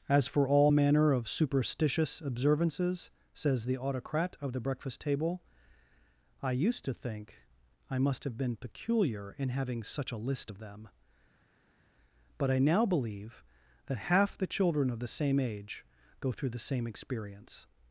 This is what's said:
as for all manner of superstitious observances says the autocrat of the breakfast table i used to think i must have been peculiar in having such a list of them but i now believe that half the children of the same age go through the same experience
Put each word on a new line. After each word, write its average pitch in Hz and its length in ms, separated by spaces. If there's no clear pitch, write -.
as 143 200
for 143 200
all 143 240
manner 147 420
of 120 180
superstitious 147 920
observances 151 880
says 127 320
the 127 120
autocrat 135 640
of 131 120
the 127 60
breakfast 131 420
table 156 420
i 131 120
used 165 320
to 127 80
think 107 420
i 131 80
must 135 260
have 117 140
been 123 180
peculiar 113 760
in 135 160
having 123 340
such - 280
a 117 60
list 123 340
of 101 100
them 104 300
but 131 140
i 131 80
now 160 260
believe 117 600
that - 240
half 190 280
the 190 100
children 151 440
of 117 80
the 120 80
same 139 320
age 104 460
go 131 140
through 135 160
the 117 100
same 123 260
experience 104 840